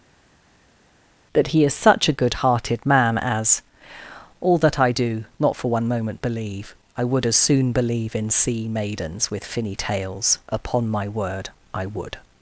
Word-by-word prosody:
That - - +3
he 160 -2 +4
is 140 - +2
such 215 -6 +5
a 155 - +3
good 125 -3 0
hearted 120 -3 0
man 130 -5 +4
as 110 -2 +3 0.8
all 180 -1 +3
that 155 -3 +2
I 125 -2 +4
do 115 -3 -2
not 150 - +1
for 125 - -3
one 115 0 -1
moment 115 -3 -4
believe. 110 -4 -7 0.2
I 120 - -2
would 130 0 0
as 115 -2 +3
soon 130 -1 +5
believe 120 -2 -2
in 110 -1 -3
sea 115 0 +1
maidens 105 -4 -4
with 105 -1 -7
finny 110 -5 -6
tails 95 -2 0
upon 120 -3 -3
my 105 -2 -3
word 95 -3 -6 0.2
I 95 - -5
would.' 100 +1 -9
115 Hz, 165 wpm, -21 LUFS, 105-125 Hz, 0.8 s, such